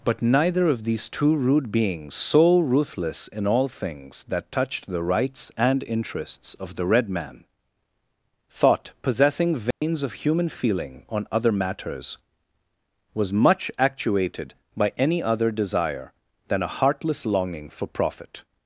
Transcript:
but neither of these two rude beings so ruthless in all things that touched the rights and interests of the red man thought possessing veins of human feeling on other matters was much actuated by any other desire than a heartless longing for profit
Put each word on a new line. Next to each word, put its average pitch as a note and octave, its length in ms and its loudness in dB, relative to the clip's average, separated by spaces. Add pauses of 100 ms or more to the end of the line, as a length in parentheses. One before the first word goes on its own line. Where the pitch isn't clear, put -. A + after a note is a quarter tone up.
but A2+ 180 0
neither E3 460 2
of A#2+ 160 0
these A2+ 260 -2
two D3+ 260 2
rude C3+ 360 0
beings F2+ 440 -2
so E3+ 440 6
ruthless B2+ 680 0
in G#2 180 -6
all A#2+ 220 2
things D2 600 -10
that F2+ 240 -4
touched - 360 -4
the F2 160 -4
rights G#2+ 520 -2
and C3 280 2
interests - 720 -6
of F2+ 200 -10
the F2+ 120 -2
red A2+ 200 4
man E2+ 380 -8 (1040)
thought - 420 2 (100)
possessing C#3+ 540 2
veins C#3 460 -2
of C3 120 -4
human E3+ 360 0
feeling D#2+ 580 -2
on G#2+ 240 -2
other A2+ 200 2
matters F#2+ 680 -4 (960)
was G2+ 180 0
much B2 460 4
actuated G2+ 800 0 (200)
by G#2 220 2
any D#3+ 240 0
other A2+ 300 0
desire E2+ 600 -2 (340)
than F#2+ 160 0
a E2+ 100 -4
heartless D3 520 0
longing F2+ 440 -2
for - 180 -8
profit - 560 -6 (220)